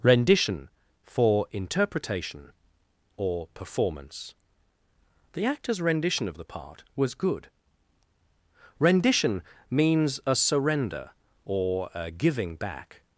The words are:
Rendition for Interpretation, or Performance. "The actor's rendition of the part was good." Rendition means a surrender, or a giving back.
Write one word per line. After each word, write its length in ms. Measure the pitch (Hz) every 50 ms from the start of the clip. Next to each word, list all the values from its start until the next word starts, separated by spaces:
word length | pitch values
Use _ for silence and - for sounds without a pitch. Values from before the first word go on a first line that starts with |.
| -
Rendition 640 | 123 123 120 120 143 196 185 - - 95 73 67 - _ _ _ _ _ _ _
for 400 | - - - 120 110 104 104 101 -
Interpretation, 1000 | - 101 95 - - 185 202 202 - 160 - - 104 90 82 - - 71 71 71 _ _ _ _ _ _ _ _ _ _ _ _ _
or 300 | - 98 92 87 85 82 _ _
Performance. 800 | - 95 - - - 113 92 78 73 69 71 - - - - - _ _ _ _ _ _ _ _ _ _ _ _ _ _ _ _ _ _ _ -
"The 120 | - 196
actor's 340 | 247 294 - - - 226 180
rendition 480 | 170 165 160 156 151 180 - - 120
of 100 | 95 76
the 60 | 85 82
part 400 | - - 82 71 73 78 - - _ _
was 180 | 135 135 127 -
good." 360 | - - 190 131 80 - - _ _ _ _ _ _ _ _ _ _ _ _ _ _ _ _ _ _ _ _ _ _ - - _ _
Rendition 640 | 139 170 185 185 175 254 254 - - 131 101 90 - - - - _ _
means 500 | 123 139 156 160 160 160 156 147 135 - _
a 120 | 135 135
surrender, 760 | - - - 156 143 135 151 156 147 131 95 76 67 67 - _ _ _ _ _ _ _
or 460 | - 98 98 92 92 92 92 92 - -
a 180 | 87 82 85
giving 440 | 85 87 131 165 147 120 98 85 80
back. 480 | - 104 98 80 67 - _ - - _ _ _